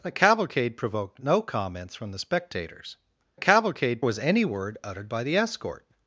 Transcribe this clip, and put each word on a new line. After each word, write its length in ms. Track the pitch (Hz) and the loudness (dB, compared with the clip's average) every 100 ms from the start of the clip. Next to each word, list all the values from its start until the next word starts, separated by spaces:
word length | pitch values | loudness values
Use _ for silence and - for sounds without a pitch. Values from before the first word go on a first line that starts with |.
The 80 | 175 | -8
cavalcade 640 | - 196 220 185 - 120 113 | 4 4 4 2 0 0 -2
provoked 440 | 113 110 98 - | -4 -2 -6 -6
no 220 | 135 190 | 2 2
comments 500 | 220 113 98 90 92 | 2 -2 -2 -6 -10
from 180 | - 107 | -10 -10
the 60 | 95 | -10
spectators, 800 | - 175 175 95 82 - - - _ _ _ _ | -4 -4 -2 -8 -8 -12 -18 -20 _ _ _ _
cavalcade 640 | - 214 220 143 131 117 | 6 6 4 0 0 2
was 180 | 127 107 | 0 0
any 240 | 139 220 | 2 2
word 340 | 202 98 98 110 | 2 -2 -6 -8
uttered 240 | 104 95 104 | -10 -10 -6
by 160 | 113 | -4
the 120 | 127 180 | 0 0
escort. 520 | 226 - 92 73 _ _ | 0 -4 -8 -8 _ _